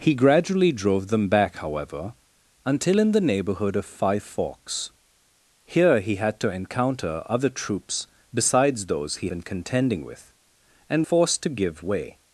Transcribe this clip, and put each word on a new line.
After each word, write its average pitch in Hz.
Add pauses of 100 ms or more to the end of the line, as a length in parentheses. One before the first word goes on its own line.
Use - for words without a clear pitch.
He 156
gradually 165
drove 98
them 107
back 101
however 76 (500)
until 156
in 214
the 208
neighborhood 98
of 98
Five 101
Forks. - (760)
Here 165
he 98
had 107
to 113
encounter 92
other 123
troops - (260)
besides 127
those 73
he 95
been 87
contending 98
with, - (580)
and 160
forced 170
to 185
give 95
way. 87 (160)